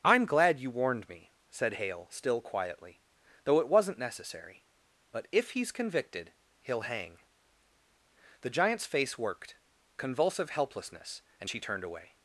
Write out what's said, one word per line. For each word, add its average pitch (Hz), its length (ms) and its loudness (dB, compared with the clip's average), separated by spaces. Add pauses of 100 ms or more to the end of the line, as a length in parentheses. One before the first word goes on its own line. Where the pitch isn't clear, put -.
"I'm 240 220 8
glad 160 340 6
you 127 120 -6
warned 123 360 0
me," 85 240 -18 (180)
said 113 260 -2
Hale 95 380 -4
still 120 300 0
quietly, 90 640 -6 (420)
"though 147 160 6
it 131 80 -2
wasn't 190 300 4
necessary. 95 640 -10 (460)
But - 220 -8
if 240 180 2
he's 247 220 -4
convicted, 170 640 -4 (260)
he'll 120 220 -2
hang." 95 380 -8 (1200)
The 127 80 -6
giant's 202 360 0
face 139 320 -2
worked - 380 -6 (400)
convulsive 151 540 0
helplessness - 720 -6 (180)
and 104 100 -8
she 117 120 -8
turned 95 240 -6
away. 85 280 -10 (140)